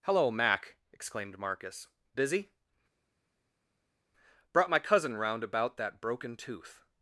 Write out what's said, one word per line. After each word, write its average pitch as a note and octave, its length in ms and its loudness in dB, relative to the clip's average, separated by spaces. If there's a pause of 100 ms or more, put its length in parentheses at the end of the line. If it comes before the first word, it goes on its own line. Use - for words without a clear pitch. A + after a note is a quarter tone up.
"Hello, F3 260 4
Mac," A2 460 2 (140)
exclaimed G2 460 -10
Marcus; F#2+ 520 -8 (260)
"busy? D3+ 340 0 (2000)
Brought F3 160 4
my D#3 100 4
cousin D#3 380 2
round A2 260 -2
about A2+ 320 -2
that G#2 240 -6
broken A#2+ 380 -6
tooth." - 480 -14 (160)